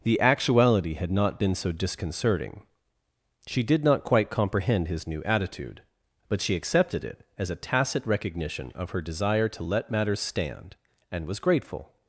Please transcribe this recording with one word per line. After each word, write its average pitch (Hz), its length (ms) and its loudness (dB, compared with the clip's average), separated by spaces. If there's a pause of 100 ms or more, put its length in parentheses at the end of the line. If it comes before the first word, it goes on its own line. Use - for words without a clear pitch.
The 113 160 2
actuality 117 760 4
had 85 160 -4
not 98 280 2
been 98 140 2
so 90 180 -2
disconcerting. 85 920 -2 (840)
She - 160 -2
did 147 220 2
not 147 200 4
quite 110 260 4
comprehend 98 580 2
his 82 200 -4
new 78 160 -6
attitude, 87 600 -4 (440)
but 101 140 -2
she - 140 0
accepted 90 480 0
it 53 220 -12 (120)
as 95 120 -4
a 87 60 -4
tacit - 500 -2
recognition 82 680 -4
of 87 180 -8
her 92 100 -2
desire 101 480 0
to - 140 -10
let 92 280 -2
matters 107 300 0
stand, - 560 -6 (360)
and 82 140 -6
was 95 140 -6
grateful. - 520 -2 (180)